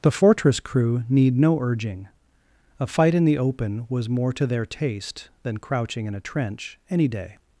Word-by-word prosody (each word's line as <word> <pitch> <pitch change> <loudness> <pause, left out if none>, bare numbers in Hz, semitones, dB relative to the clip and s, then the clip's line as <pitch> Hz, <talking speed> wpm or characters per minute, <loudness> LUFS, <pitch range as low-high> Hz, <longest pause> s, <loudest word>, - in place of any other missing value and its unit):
The 155 - +6
Fortress 195 - +5
crew 120 -1 0
need 130 -2 +5
no 160 +3 +5
urging. 110 -6 -4 0.7
A - - -2
fight 165 0 +4
in 175 -1 +4
the 150 -1 +4
open 120 -4 -3
was 120 -2 -4
more 125 +1 -1
to 140 +2 -1
their 120 -2 -2
taste 110 -7 -7
than 110 -3 -6
crouching 115 -3 -4
in 100 - -7
a - - -9
trench, 110 -1 -7
any 170 -5 +2
day. 110 -5 -10
125 Hz, 180 wpm, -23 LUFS, 115-145 Hz, 0.7 s, The